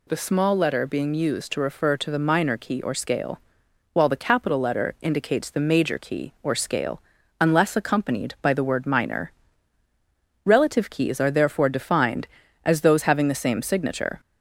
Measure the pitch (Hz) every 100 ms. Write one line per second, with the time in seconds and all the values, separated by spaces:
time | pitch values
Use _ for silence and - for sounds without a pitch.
0 | _ 160 - 185 196 196 156 131 135 143
1 | 147 151 160 113 - - 139 - 151 143
2 | - 147 147 165 151 113 - 131 - 135
3 | - 120 - - _ _ _ _ _ 175
4 | 151 135 - 240 - 139 123 113 - -
5 | - 151 - 135 - 143 147 165 160 -
6 | - - 151 _ - 113 - 92 67 -
7 | _ _ _ _ 160 160 202 220 - 208
8 | - 110 101 - 143 139 135 131 135 131
9 | 87 55 - _ _ _ _ _ _ _
10 | _ _ _ _ 190 226 302 - 202 -
11 | 135 131 139 147 147 - 139 131 - 170
12 | 120 - - - _ _ - 160 160 156
13 | - 147 143 139 135 110 - 190 165 -
14 | - - _ _